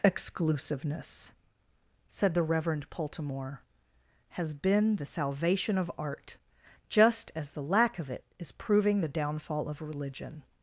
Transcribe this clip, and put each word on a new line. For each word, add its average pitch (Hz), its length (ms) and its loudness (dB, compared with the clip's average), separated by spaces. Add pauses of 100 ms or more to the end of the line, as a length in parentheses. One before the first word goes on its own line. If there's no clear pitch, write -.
"Exclusiveness," - 1300 0 (760)
said 185 240 0
the 170 80 2
Reverend 160 480 0
Poltimore, 139 720 -6 (680)
"has 160 220 -4
been 208 440 4
the 143 100 -4
salvation 165 720 0
of 175 180 -2
Art, - 440 -8 (500)
just 226 460 6
as 147 160 -6
the 151 100 -6
lack 202 380 0
of 139 100 -6
it 127 140 -8 (160)
is - 120 -8
proving 208 520 2
the 160 80 0
downfall 151 580 -2
of 147 140 -6
religion. 143 640 -8 (180)